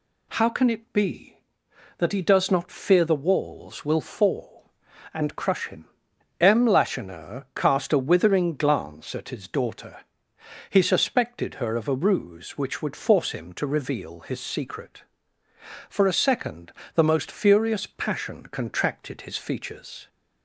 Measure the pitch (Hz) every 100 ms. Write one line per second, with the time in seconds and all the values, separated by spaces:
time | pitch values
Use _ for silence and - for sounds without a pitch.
0 | _ _ _ - 233 226 254 226 _ 208
1 | 196 - - _ _ _ _ _ - _
2 | 170 196 170 190 - 180 - - - 185
3 | 160 156 147 185 85 76 90 - 143 160
4 | - - 202 123 - - _ _ _ -
5 | - 160 151 - - - - 80 - _
6 | _ _ _ _ 185 226 240 175 120 -
7 | 95 85 80 117 - - 165 135 - 143
8 | 131 175 214 190 175 143 143 127 76 -
9 | - 117 - 117 95 143 123 - 107 -
10 | _ _ _ _ - - - 196 - 180
11 | - - 233 - 104 - 113 113 110 131
12 | 185 175 87 85 - - 135 - 151 -
13 | - 196 - 90 85 - 143 147 131 120
14 | 82 85 - 127 - - 131 - 87 -
15 | _ _ _ _ _ _ - - - -
16 | 196 - - 247 - 80 - - - -
17 | 156 160 - - 202 202 226 220 - -
18 | - 185 - 78 - - 120 - 160 -
19 | - - - - - 143 - - - -
20 | - _ _ _